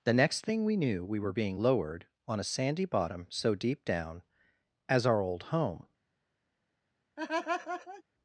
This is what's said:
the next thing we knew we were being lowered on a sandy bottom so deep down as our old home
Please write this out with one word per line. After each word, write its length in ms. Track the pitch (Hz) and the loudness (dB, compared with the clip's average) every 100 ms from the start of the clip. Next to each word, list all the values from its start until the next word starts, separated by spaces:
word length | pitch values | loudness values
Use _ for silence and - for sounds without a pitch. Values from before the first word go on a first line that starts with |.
the 100 | 117 | 6
next 300 | 120 143 - | 6 6 2
thing 220 | - 220 | -2 0
we 120 | 214 208 | 0 2
knew 280 | 139 92 | 2 0
we 140 | 90 107 | -2 -2
were 120 | 101 | -2
being 280 | 95 104 92 | -2 -2 2
lowered 500 | 117 123 76 85 - _ - | 2 2 0 -8 -14 _ -6
on 140 | 107 | -4
a 40 | |
sandy 420 | - - 131 160 190 | -4 -2 -2 -2 0
bottom 420 | 107 85 90 87 | 0 0 -4 -10
so 260 | - 117 | -2 0
deep 300 | 101 117 143 | 0 -2 -2
down 380 | - 87 80 85 _ _ _ _ _ _ - | -2 -2 -4 -12 _ _ _ _ _ _ 2
as 180 | 127 120 | 4 4
our 140 | 107 | 2
old 240 | 92 87 | 2 -2
home 440 | - 165 135 80 - _ _ _ _ _ _ _ _ _ _ _ _ - 320 320 311 349 311 349 - 392 _ _ | -2 -2 -2 -4 -16 _ _ _ _ _ _ _ _ _ _ _ _ -10 -4 -4 -2 -4 -4 -10 -10 -18 _ _